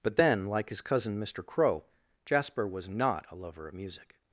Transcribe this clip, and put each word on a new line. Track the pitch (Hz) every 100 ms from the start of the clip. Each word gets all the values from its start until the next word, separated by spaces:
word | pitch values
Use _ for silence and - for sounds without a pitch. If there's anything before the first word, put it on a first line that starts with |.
But | 110
then, | 104 165 110 98
like | 107 104
his | 117
cousin | - 131 110 104
Mister | 107 -
Crow, | - - 147 80 _ _ _ _
Jasper | - 143 139 - 104
was | 92 90
not | 104 131 85 -
a |
lover | 87 87 78 78
of |
music. | 90 95 87 - _ _